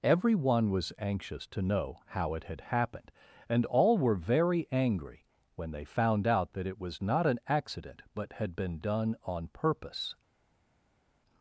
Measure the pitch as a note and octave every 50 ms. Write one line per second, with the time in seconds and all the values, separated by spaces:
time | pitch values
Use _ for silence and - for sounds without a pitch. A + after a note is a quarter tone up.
0 | - A#2+ D#3+ F3+ G3+ A#3 A3+ F#3 C3+ C3 A#2+ A#2 A2+ G#2 F#2+ F#2+ F2+ - - -
1 | G#2 G2+ G2+ F#2 - - - - - _ - G2 F#2+ F#2 F2+ - C#2+ C2+ - -
2 | _ - - F#2+ E2+ D#2 D#2+ E2 - - E2 - - - B2+ A#2+ A#2+ - - -
3 | - - _ _ - - - - - - A#2+ A#2+ A#2+ - - B2+ E3 G#3+ A#3+ F#3+
4 | C3+ A#2+ G#2+ F#2 D#2+ F#2 A#2+ D3+ E3+ F3 F3 E3+ - _ C3+ C3 C3 B2 G#2 E2+
5 | C#2+ B1+ - - _ _ _ _ _ _ _ - E2+ D#2+ D#2 D2 D2 - - -
6 | A2+ A2+ A2 G#2 G2 A2+ A#2 G2+ - - - G2 F2+ F#2+ F#2 G#2+ F#2+ F2 D#2+ -
7 | G2 G2 B2 D#3+ F3 D3+ A#2+ A#2+ _ - C#3+ D3+ - - - - - - - -
8 | - - _ G#2 G#2 - - - A2+ F#2+ E2+ - F#2+ F2+ E2+ D2+ - G#2 G#2+ A2
9 | A2 A2 A2+ - - - F2+ E2+ E2+ - _ - - D#3 D3+ _ - - - -
10 | - - - _ _ _ _ _ _ _ _ _ _ _ _ _ _ _ _ _
11 | _ _ _ _ _ _ _ _